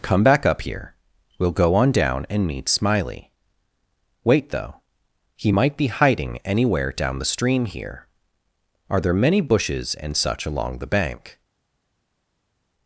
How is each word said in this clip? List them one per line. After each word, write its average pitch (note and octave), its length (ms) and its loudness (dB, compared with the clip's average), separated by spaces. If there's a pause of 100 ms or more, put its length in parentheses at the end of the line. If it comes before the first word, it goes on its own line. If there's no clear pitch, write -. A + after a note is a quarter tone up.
Come G2 220 2
back C#3 220 4
up D#2 160 2
here, - 340 -10 (420)
we'll F2+ 140 2
go E2+ 240 2
on B2+ 160 4
down C2+ 380 0
and G2+ 180 -2
meet C2+ 200 -6
Smiley. F#2+ 640 -2 (920)
Wait, C3 260 2
though, A1 260 -8 (600)
he - 160 0
might A2+ 280 2
be C#3 120 0
hiding D#2 560 0
anywhere G2 460 0
down C2+ 280 -4
the C2 60 -6
stream B2+ 400 0
here. A#1 420 -12 (840)
Are G2 120 0
there F2 140 2
many D3+ 260 4
bushes D#2+ 540 0
and D2+ 200 -8
such - 320 -4
along B1+ 320 -4
the C2+ 80 -8
bank?" D2+ 520 -4 (1500)